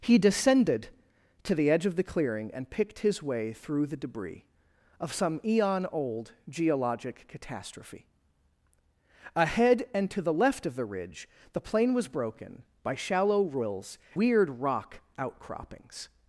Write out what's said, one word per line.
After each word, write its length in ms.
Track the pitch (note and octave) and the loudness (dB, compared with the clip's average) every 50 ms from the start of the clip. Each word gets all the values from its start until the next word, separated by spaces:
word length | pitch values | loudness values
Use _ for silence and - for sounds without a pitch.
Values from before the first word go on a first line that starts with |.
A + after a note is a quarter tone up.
He 160 | - - A#3 | 6 6 6
descended 720 | A3+ F3 G3+ G3 - - C4+ C4+ C4+ A3+ E3+ B2+ A2 - - - _ _ _ _ _ _ _ _ _ _ | 8 8 4 4 4 4 6 6 6 6 4 2 0 -2 -10 -20 _ _ _ _ _ _ _ _ _ _
to 100 | - F#3+ | -2 0
the 160 | D#3 D3+ D3 | 2 4 4
edge 160 | D#3 E3 E3 | 4 4 2
of 100 | G3+ E3+ | 0 -2
the 80 | F3+ F#3 | -2 -4
clearing 480 | - - F3+ D3+ B2 A2 G#2+ G#2+ A2 - | -2 -2 0 0 0 -2 -4 -6 -8 -8
and 160 | C3 C3 _ | -10 -10 _
picked 300 | - - G#3 G#3 - - | -4 -4 -4 -4 -4 0
his 220 | - G#3 G3 - | 0 0 0 0
way 320 | D#3 C#3+ B2+ A#2 A2 A2+ A2 | -4 -4 -2 -2 -2 -4 -6
through 320 | - - - D3 D3 D3 | -10 -8 -4 -2 -2 -2
the 120 | C#3+ D#3 | -2 -4
debris 480 | C3+ D3+ B2+ - A2+ F#2+ E2 F2 - _ _ _ _ _ _ _ _ _ _ _ _ | -10 -10 -10 -8 -8 -8 -8 -10 -14 _ _ _ _ _ _ _ _ _ _ _ _
of 140 | - D3+ - | -8 -8 -4
some 260 | - G3+ E3 D#3+ D3+ - | -2 -2 -2 -2 -2 -2
eon 400 | A3 A3+ A3+ G#3 G3 F#3+ F#3 F#3 - | 0 2 2 2 2 0 -2 -4 -4
old 400 | - D#3+ C#3+ B2 A2 A2+ A2+ - - _ _ - | -4 -4 -4 -4 -4 -6 -8 -12 -18 _ _ -12
geologic 760 | C3 E3 E3 D#3+ D3 C3+ B2+ A#2+ A#2+ A#2 - B2+ A#2 - - | -6 -2 0 2 2 2 0 -2 -2 -4 -6 -12 -12 -12 -20
catastrophe. 800 | - - C3 - - C3 G2+ F#2+ - - - A2+ - - - _ _ _ _ _ _ _ _ _ _ _ _ _ _ _ _ _ _ _ _ _ _ _ _ - - _ | -20 -18 -16 -14 -12 -12 -12 -12 -14 -16 -16 -18 -18 -18 -20 _ _ _ _ _ _ _ _ _ _ _ _ _ _ _ _ _ _ _ _ _ _ _ _ -20 -6 _
Ahead 500 | E3 E3 D#3 - A3 A#3 B3 B3 A#3 - - - | 2 2 2 4 4 6 6 6 4 2 -2 -2
and 160 | G3 G3 F#3 | -2 -2 0
to 100 | - G3+ | -4 -2
the 120 | D#3+ E3+ D#3 | -2 0 2
left 320 | D#3+ A3+ C#4 C4 - - | 4 4 2 2 0 -6
of 100 | E3 B2 | -6 -4
the 100 | B2+ B2 | -4 -6
ridge, 440 | G#2 G2+ F#2 F2 F#2 - - - _ _ - - - _ | -4 -6 -8 -8 -10 -12 -16 -18 _ _ -20 -20 -8 _
the 80 | F3 | -8
plain 320 | - - - A3 A#3 B3+ B3+ | -6 -2 0 2 2 4 2
was 140 | B3 G#3+ | 0 -2
broken 560 | - - D3+ A#2+ A2 - - F#2+ F#2+ F2+ - - _ _ _ _ | -2 -4 -4 -4 -4 -6 -10 -16 -16 -16 -18 -20 _ _ _ _
by 120 | A#2 C3+ | -4 -4
shallow 480 | - - - G3 F#3 G3 G3+ G#3 G3+ G3+ | -4 -2 0 0 2 4 4 4 2 2
rills 540 | E3 C3+ C3+ A#2 G#2 G2+ F#2+ G2 - - - _ - - | 0 0 -2 -2 -2 -4 -6 -8 -12 -18 -18 _ -10 -2
weird 340 | F3+ A3 B3 A#3+ A3 G3 D3+ C3 A#2 | 2 2 4 6 4 4 4 0 -4
rock 400 | C3 C#3 C3 A2 G2 - - - _ _ _ | -2 -2 -2 -2 -4 -8 -18 -20 _ _ _
outcroppings. 920 | - C3+ A#2+ - - - - - - - - - - - - - - - - _ _ _ | -6 -6 -6 -8 -12 -12 -12 -12 -12 -12 -14 -18 -20 -20 -20 -18 -18 -18 -18 _ _ _